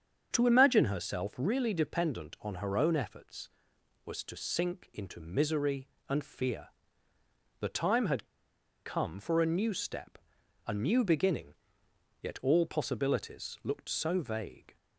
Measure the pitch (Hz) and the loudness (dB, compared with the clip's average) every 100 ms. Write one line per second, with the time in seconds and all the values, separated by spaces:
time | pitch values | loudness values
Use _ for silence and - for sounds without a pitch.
0 | _ _ _ - 240 240 262 247 113 98 | _ _ _ 2 6 8 8 6 4 0
1 | - 92 98 - 147 262 240 175 151 - | -2 -2 -2 -2 -2 0 0 0 0 0
2 | 170 98 78 - 107 92 101 101 160 160 | 0 -2 -8 -8 -6 -4 0 2 2 2
3 | 110 80 - - - _ _ _ _ _ | -2 -10 -16 -14 -16 _ _ _ _ _
4 | - - - 107 - - 180 175 - - | -10 -10 -10 -10 -6 -2 -2 -4 -10 -10
5 | 98 - 80 98 147 156 143 139 131 _ | -8 -10 -4 -2 0 0 0 -2 -8 _
6 | - 147 - - 131 87 - _ _ _ | -2 -2 -2 -2 -2 -2 -10 _ _ _
7 | _ _ _ _ _ _ 104 - 175 240 | _ _ _ _ _ _ -6 -2 0 2
8 | 202 131 _ _ _ _ _ _ - 170 | 2 -2 _ _ _ _ _ _ -6 -2
9 | 98 90 - 165 165 170 226 196 - 73 | -2 -4 0 2 4 2 0 -2 -6 -8
10 | - - _ _ _ _ - 104 123 254 | -10 -20 _ _ _ _ -4 -2 2 2
11 | 190 156 190 120 73 - _ _ _ _ | 4 2 2 0 -6 -20 _ _ _ _
12 | _ _ 82 - 131 170 160 - - 113 | _ _ -8 -2 2 2 2 -2 -2 -2
13 | 139 127 - 67 - - 113 143 - - | 0 0 -2 -12 -14 -8 -4 -4 -6 -4
14 | 160 180 123 110 87 64 - _ _ | -2 -2 -2 -4 -4 -10 -20 _ _